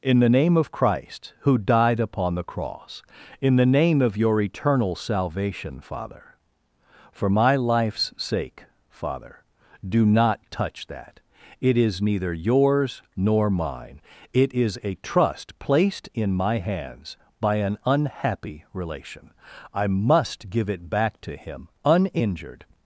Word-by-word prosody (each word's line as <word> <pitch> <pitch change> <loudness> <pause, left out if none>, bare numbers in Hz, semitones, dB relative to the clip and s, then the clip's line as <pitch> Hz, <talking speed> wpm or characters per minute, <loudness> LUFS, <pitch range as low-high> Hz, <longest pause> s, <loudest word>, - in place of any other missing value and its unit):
in 130 -2 +4
the 120 -1 +6
name 150 +8 +5
of 160 - +1
Christ - - -2
who 140 -2 +4
died 115 +2 +3
upon 95 -6 -2
the 90 - -4
cross! - - -10 0.4
in 135 -1 +3
the 125 0 +5
name 145 +3 +5
of 115 -5 +1
your 110 -1 +2
eternal 110 - 0
salvation, 95 - -4
father! - - -12 0.9
for 100 - -3
my 115 +7 +5
life's 115 -4 0
sake, - - -5 0.3
father! - - -10 0.4
do 115 +4 +3
not 110 0 +4
touch - - -6
that! - - -15 0.4
It 130 -1 +2
is 110 -5 +2
neither 100 -4 -1
yours 135 +9 +2
nor 105 +2 +2
mine. 80 -9 -5 0.3
It 130 +1 +3
is 115 -5 0
a 100 -2 -4
trust - - -1
placed 175 +8 +1
in 105 -5 -1
my 100 +5 0
hands 85 - -8 0.2
by 105 -1 +1
an 105 0 -2
unhappy 135 - -2
relation: 90 -5 -10 0.4
I 100 +1 -2
must 105 - +1
give 115 +1 -2
it 90 -5 -6
back 110 +3 -1
to - - -10
him - - -14 0.2
uninjured!" 150 - +1
110 Hz, 140 wpm, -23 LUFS, 95-130 Hz, 0.9 s, the